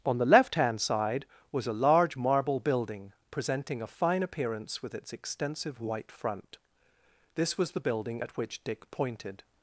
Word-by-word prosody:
On 130 -3 +1
the 120 - +2
left 250 - +9
hand 120 -9 +2
side 110 +6 0 0.2
was 135 -5 -3
a 110 -2 -3
large 155 +3 +6
marble 135 +2 +2
building, 110 -8 -2 0.2
presenting 135 -3 -3
a - - -6
fine 180 +6 +1
appearance 115 -11 -4
with - - -9
its - - -10
extensive 145 -2 -5
white 110 -1 -6
front. - - -7 0.8
This 165 +1 0
was 180 -5 0
the - - -6
building 115 +1 -2
at 120 - -8
which 115 -2 -5
Dick 110 - -7
pointed. 115 -8 -5
130 Hz, 170 wpm, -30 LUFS, 110-150 Hz, 0.8 s, left